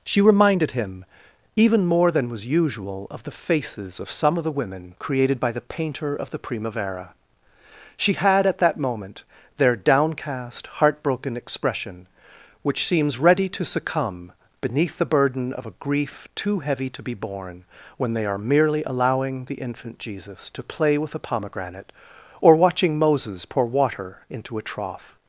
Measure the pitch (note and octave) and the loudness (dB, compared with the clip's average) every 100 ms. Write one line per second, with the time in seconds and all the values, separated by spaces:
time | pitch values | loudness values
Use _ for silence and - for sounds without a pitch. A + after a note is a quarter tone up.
0 | - G3+ G3+ G3+ G3+ F#3+ D#3+ B2+ G2 F#2 | 2 4 4 4 2 2 0 -2 -6 -8
1 | F#2+ _ - _ _ - A3 G#3+ F3 E3+ | -16 _ -20 _ _ 2 4 4 2 4
2 | F3 D3+ A#2+ A2+ A2 D#3+ D#3+ A2 G2 F#2+ | 4 2 -2 -6 -2 0 0 -2 -8 -8
3 | G2+ - - - - E3 - - G2 F2+ | -10 -12 -12 -14 -2 0 0 -8 -10 -8
4 | G2+ - D3+ D3 D#3 C#3 G#2 F#2+ F2+ F2+ | -6 0 2 2 -2 -2 -4 -6 -12 -12
5 | - C3+ C3 C3 B2 A#2 _ - D#3+ C#3 | -2 2 2 2 -2 -4 _ -6 -6 -4
6 | D3 C#3+ - - - A2+ A2 A2 G2 F#2 | -6 -4 -6 -8 -6 -4 -4 -4 -4 -6
7 | F2 _ _ _ _ _ _ - - - | -10 _ _ _ _ _ _ -20 -20 -4
8 | - F3 G3 F#3+ F#3+ F3+ E3+ D#3+ C3+ A2+ | -2 2 4 4 2 2 0 2 -2 -2
9 | G2 - _ - _ - C3 A#2 A2+ C3+ | -8 -14 _ -20 _ 2 2 4 4 6
10 | D#3 D#3 - B2+ A#2+ - - - D3+ D3 | 4 -2 -8 -8 -8 -12 -14 2 2 4
11 | D3 B2+ C3+ A#2+ - - C3+ - G#2+ F2+ | -2 -2 -4 -6 -8 -4 -2 -2 -8 -12
12 | F2+ _ - - - _ C#3+ C#3 - E3+ | -18 _ -20 -20 -20 _ -4 -2 0 2
13 | D3 A#2+ E3 F3+ F#3+ - F3 - - D#3+ | 2 4 4 4 0 -2 -4 -4 -2 -2
14 | A2+ F2+ F2 _ _ _ B2+ B2+ E3 - | -2 -4 -14 _ _ _ -2 0 0 0
15 | C#3+ D3 C#3 B2+ B2+ B2+ A2+ - C#3 C#3+ | 2 4 4 0 -4 -6 -10 -10 -2 -2
16 | C#3+ - - - G#3 G#3 C#3 B2+ C3 - | -2 -8 -12 -6 -2 -2 -2 -4 -4 -6
17 | B2 A2 G#2+ G2 F#2 F2+ - - - - | -8 -6 -6 -6 -8 -12 -18 -20 -20 -4
18 | B2 A2+ G#2+ G2 A2 D3 D#3 D3+ - B2+ | -2 0 0 -2 2 4 4 2 -2 0
19 | B2 C3 C3+ C3 B2+ C#3+ B2+ A#2 A#2 - | 2 2 -2 -6 -8 -8 -8 -8 -12 -10
20 | - G2 G2+ F#2+ - - - - D3+ D3 | -10 -10 -12 -14 -12 -12 -12 0 2 2
21 | D3+ A#2+ - A#2 G2+ G#2 F2+ F#2 - _ | -2 -8 -4 -4 -4 -6 -8 -10 -16 _
22 | - - - - F3 D#3+ F3+ - F3 D3+ | -20 -20 -20 6 8 8 6 4 0 4
23 | D#3 C#3+ A2+ F#2 - C#3 A#2+ C3 B2+ - | 4 4 0 -8 -4 -2 0 2 0 -2
24 | F#2 F#2 _ A2+ - A2 - - G2 F#2+ | -12 -12 _ -12 -6 -8 -6 -6 -6 -8
25 | - _ | -16 _